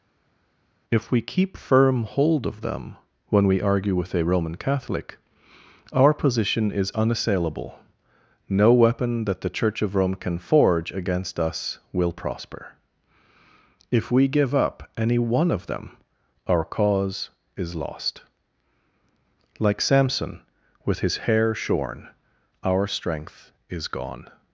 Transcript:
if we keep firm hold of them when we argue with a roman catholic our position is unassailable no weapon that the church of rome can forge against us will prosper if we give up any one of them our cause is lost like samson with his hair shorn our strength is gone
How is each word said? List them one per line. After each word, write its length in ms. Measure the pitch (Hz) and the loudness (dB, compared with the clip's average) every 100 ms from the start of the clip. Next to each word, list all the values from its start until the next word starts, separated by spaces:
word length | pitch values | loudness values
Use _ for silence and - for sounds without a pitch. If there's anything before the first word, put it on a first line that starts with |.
| _ _ _ _ _ _ _ _ _ | _ _ _ _ _ _ _ _ _
if 220 | 113 - | -2 0
we 100 | 120 | -2
keep 360 | - - 190 - | -2 -2 -2 -6
firm 480 | - 131 135 127 | 2 4 4 2
hold 420 | 110 - 156 156 113 | -2 0 2 2 -2
of 140 | 107 | -6
them 340 | 123 69 64 101 _ _ _ | -8 -8 -10 -16 _ _ _
when 180 | 104 | 4
we 160 | 101 95 | 4 4
argue 320 | 104 98 101 | 2 0 2
with 220 | 90 87 | -2 0
a 80 | 90 | -2
roman 320 | 82 90 82 | 2 0 0
catholic 600 | 85 - 139 - 92 - - _ _ _ - - _ _ | -4 -4 -4 -4 -8 -8 -20 _ _ _ -20 -20 _ _
our 220 | 131 139 | 4 4
position 580 | 147 147 120 101 - 107 | 4 0 2 0 0 0
is 240 | 98 95 | 0 -2
unassailable 840 | 110 110 120 - 95 82 78 - - _ _ _ _ _ _ _ | 0 0 0 0 0 0 -4 -10 -14 _ _ _ _ _ _ _
no 240 | 98 107 | 4 6
weapon 540 | 123 117 120 120 117 | 6 4 2 -2 -2
that 160 | 107 92 | -2 -4
the 80 | 90 | -4
church 320 | - 110 - | -2 -2 -2
of 140 | 101 | -2
rome 200 | 98 92 | 2 0
can 240 | 92 90 87 | 0 -4 -6
forge 540 | - 156 113 85 82 | 2 4 4 2 -2
against 480 | 95 90 90 92 - | -6 -2 -4 -4 -4
us 380 | 82 - - - _ | -4 -4 -12 -14 _
will 220 | 90 87 | -2 -2
prosper 640 | - 71 58 - - - _ _ _ _ _ _ _ _ _ _ _ _ | -2 -8 -8 -12 -16 -16 _ _ _ _ _ _ _ _ _ _ _ _
if 200 | 120 - | 0 2
we 160 | 123 135 | 2 2
give 260 | 147 135 | 2 2
up 340 | 135 90 - - | 2 0 -4 -14
any 220 | - 113 120 | -4 0 0
one 340 | 117 120 175 | 0 0 0
of 140 | 98 | -2
them 320 | - 50 85 - _ _ _ _ | -4 -8 -10 -20 _ _ _ _
our 200 | - 87 | 0 0
cause 680 | 80 - 104 98 95 95 - _ _ - | 0 0 2 2 -2 -6 -12 _ _ -8
is 180 | 85 | -6
lost 460 | 85 73 - - - _ _ _ _ _ _ _ _ _ _ _ _ _ _ | -6 -8 -8 -10 -10 _ _ _ _ _ _ _ _ _ _ _ _ _ _
like 220 | 107 104 | 0 0
samson 640 | - 139 131 - 78 85 _ _ _ _ | 2 4 2 -2 -6 -8 _ _ _ _
with 140 | - 92 | -4 0
his 180 | 92 - | 0 -2
hair 300 | - 110 113 | 0 2 2
shorn 560 | 107 - 87 64 57 - _ _ _ _ _ | -2 -2 -2 -2 -8 -16 _ _ _ _ _
our 220 | 98 95 | -2 0
strength 680 | 101 - 90 80 76 - - _ _ | 0 -4 -4 -6 -8 -18 -20 _ _
is 160 | 87 - | -10 -8
gone 420 | 67 65 62 - - _ | -8 -8 -10 -16 -20 _